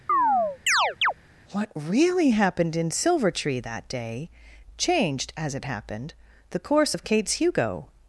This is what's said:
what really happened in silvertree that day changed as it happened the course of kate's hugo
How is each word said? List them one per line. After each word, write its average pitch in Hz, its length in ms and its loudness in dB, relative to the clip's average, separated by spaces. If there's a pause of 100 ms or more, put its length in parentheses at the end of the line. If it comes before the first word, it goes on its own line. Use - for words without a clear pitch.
(1500)
what 208 220 -4
really 277 560 2
happened 180 440 2
in 165 140 0
silvertree 170 760 0
that 113 240 -10
day 120 420 -8 (480)
changed 214 600 0
as 151 180 -6
it 135 80 -8
happened 110 500 -8 (360)
the 180 100 -4
course 294 360 2
of - 120 -8
kate's 214 280 0
hugo 113 560 -2 (200)